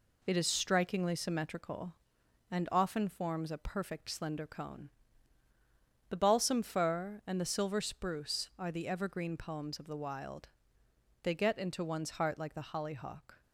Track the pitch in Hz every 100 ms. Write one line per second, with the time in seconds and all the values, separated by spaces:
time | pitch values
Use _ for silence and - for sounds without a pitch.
0 | _ _ - 180 165 - - 185 180 196
1 | 175 170 - 165 160 170 - - 180 -
2 | _ _ _ _ _ 180 175 180 190 226
3 | 208 - 170 160 156 156 - 202 180 156
4 | - - 156 151 151 - 147 - 143 _
5 | _ - _ _ _ _ _ _ _ _
6 | _ 185 202 226 - 254 214 190 165 170
7 | 196 208 - 185 170 - 196 208 - -
8 | 185 156 147 - - - 175 170 156 180
9 | 196 185 170 165 - 156 147 147 151 151
10 | 143 135 139 139 - _ _ _ _ _
11 | _ _ 180 165 208 - 185 - 165 160
12 | 156 - 160 - 156 - 143 156 151 143
13 | 156 151 - - _